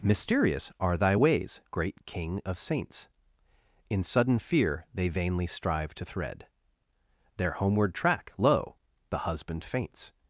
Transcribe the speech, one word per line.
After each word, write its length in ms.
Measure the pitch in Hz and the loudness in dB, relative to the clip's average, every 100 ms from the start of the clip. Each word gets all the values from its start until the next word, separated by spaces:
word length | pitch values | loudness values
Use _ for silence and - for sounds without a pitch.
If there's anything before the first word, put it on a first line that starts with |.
Mysterious 680 | 101 104 - 254 190 67 - - | 4 2 2 2 2 0 -6 -2
are 180 | 90 87 | 0 4
Thy 180 | 98 | 4
ways, 460 | 101 151 113 - - _ | 6 4 2 -2 -10 _
great 340 | - 82 - - | -4 -4 -4 -12
King 340 | - 82 95 - | -8 -6 -6 -6
of 140 | 90 | -6
saints 480 | - 151 76 - - _ _ _ _ _ _ _ _ | -4 -4 -4 -12 -14 _ _ _ _ _ _ _ _
In 140 | 101 | -2
sudden 340 | 90 123 120 120 | 2 2 4 2
fear 480 | - 165 90 73 - | 2 2 2 0 -6
they 140 | - 90 | -2 -2
vainly 400 | 82 87 90 87 | 0 0 0 -2
strive 440 | - 92 80 78 - | -4 -2 -2 -4 -8
to 100 | |
thread 440 | 87 101 71 50 - _ _ _ _ _ _ _ _ - | -8 -6 -6 -8 -18 _ _ _ _ _ _ _ _ -4
Their 140 | 90 | -2
homeward 420 | - 98 104 101 | 0 2 2 0
track, 400 | - 175 165 - - | 2 0 0 -6 0
lo! 380 | 117 123 - - _ _ _ | 2 2 -2 -14 _ _ _
the 100 | 92 | -4
husband 440 | - 80 - 82 | -4 -6 -6 -8
faints. 480 | - 127 101 - - _ | -6 -6 -6 -10 -16 _